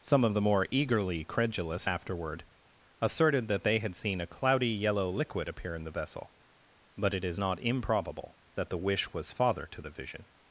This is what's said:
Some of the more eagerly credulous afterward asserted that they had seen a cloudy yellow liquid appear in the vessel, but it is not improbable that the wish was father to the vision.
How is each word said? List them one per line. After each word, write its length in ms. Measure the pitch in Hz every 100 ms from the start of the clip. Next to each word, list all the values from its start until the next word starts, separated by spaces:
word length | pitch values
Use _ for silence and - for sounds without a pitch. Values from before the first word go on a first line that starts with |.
Some 220 | - 139
of 100 | 117
the 80 | 104
more 260 | 104 98 95
eagerly 520 | 135 143 113 95 85
credulous 640 | 80 - 117 110 82 85
afterward 600 | - 90 - 87 80 76 - - _ _ _ _
asserted 480 | 113 - 160 139 110
that 140 | 101
they 160 | 107 110
had 160 | 101
seen 260 | 87 107 92
a 60 | 85
cloudy 420 | - 131 131 123
yellow 420 | 107 104 101 92
liquid 380 | 98 151 95 80
appear 260 | - 87
in 80 | 82
the 80 | 80
vessel, 400 | 78 76 - - _ _ _ _ _ _ -
but 160 | 101
it 120 | 95
is 160 | 90 87
not 220 | 98 92
improbable 760 | 117 127 - 110 87 78 - - _
that 160 | - 90
the 60 | 87
wish 360 | 95 98 -
was 200 | 165 147
father 340 | - 127 92 73
to 140 | -
the 100 | 73
vision. 340 | - 65 - - _ _